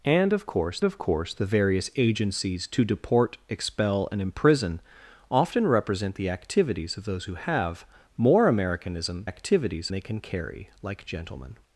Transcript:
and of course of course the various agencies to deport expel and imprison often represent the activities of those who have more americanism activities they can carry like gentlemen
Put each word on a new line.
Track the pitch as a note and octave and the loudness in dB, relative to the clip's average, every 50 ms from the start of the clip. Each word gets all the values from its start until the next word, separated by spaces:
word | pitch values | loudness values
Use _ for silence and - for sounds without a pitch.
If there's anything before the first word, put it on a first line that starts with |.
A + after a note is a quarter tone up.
| - | 2
and | C#3 D3+ F3 F#3+ G3+ G#3 | 4 4 4 4 2 2
of | G3+ - | 0 -2
course | - - G2 D#2+ F2 F2+ - G3+ | -2 -2 0 0 0 -2 -2 -2
of | G3 - | -2 -2
course | - - - E2 D#2 E2+ - | -2 0 0 0 0 0 -6
the | - - G#2+ | -4 -4 -2
various | F#2+ A2 G#2+ G2+ G2 F#2+ F#2 - - - | 2 2 4 4 4 2 0 -2 -4 -2
agencies | - A#2+ A2+ A2 G#2+ A2 G2+ G2 - - G2 F#2 F2 - - | 2 2 2 2 2 0 -2 -2 -2 -4 -4 -4 -4 -8 -2
to | - - A#2+ | 0 2 2
deport | G#2 G#2+ - - - B2 A#2+ A#2+ - - _ _ - | 2 0 -4 0 2 4 4 4 2 -2 _ _ -12
expel | A2 - - - - - G#2+ G2+ G2+ G2 F#2+ - | -8 -8 -8 -8 -2 0 0 2 2 0 0 -2
and | G#2+ G2+ | -4 -4
imprison | F#2+ F#2+ - - - D3+ D#3 C3 A2 E2+ E2 E2 - - - - - - - - _ _ | -4 -4 -4 4 6 6 6 6 2 -4 -4 -6 -10 -18 -20 -20 -20 -20 -20 -20 _ _
often | B2 C3 E3 - - A#3+ A3+ | 2 2 2 2 0 0 2
represent | F3 B2 G#2+ - - G2+ F#2+ G2+ G2 F#2+ | 4 4 2 2 0 -4 -2 -2 -6 -4
the | - G2 F#2 | -4 -4 -4
activities | F2+ - - - - G3+ F3+ C3+ F#2+ - D#2+ E2+ - | -4 -6 -8 0 2 2 2 2 -2 -4 -4 -6 -8
of | G#2 F#2+ | -8 -6
those | G#2+ F#2+ F2+ - | -6 -6 -6 -6
who | - F2+ | -8 -10
have | - - - E3 C3 F#2 E2+ F2 - - _ - - _ _ _ | -8 -4 -2 -2 0 -2 -2 -6 -8 -16 _ -20 -20 _ _ _
more | - A#2 B2 D#3+ G#3+ A#3+ | 2 4 6 6 6 6
americanism | F#3 B2 G2+ F#2+ F2+ F2 - - F#2 F2 E2+ E2 - F2 F2 G#2+ | 4 4 4 2 0 -2 -2 -4 -6 -6 -6 -6 -6 -8 -6 -8
activities | - - - - - G3+ F3+ C3 F#2+ D#2+ E2 E2+ - | -10 -12 -10 0 0 2 2 2 -2 -4 -6 -6 -6
they | G2 F#2+ | -6 -6
can | - - A2 G#2+ | -6 -6 -8 -8
carry | - - - F2+ D#2+ - - - - - _ _ | -6 -6 -6 -6 -6 -8 -10 -14 -16 -18 _ _
like | - G2 G2+ - - | -10 -10 -10 -10 -10
gentlemen | - - E2 E2 - - C2+ B1+ B1+ A2+ - _ _ _ | -10 -10 -10 -10 -10 -14 -14 -14 -16 -18 -20 _ _ _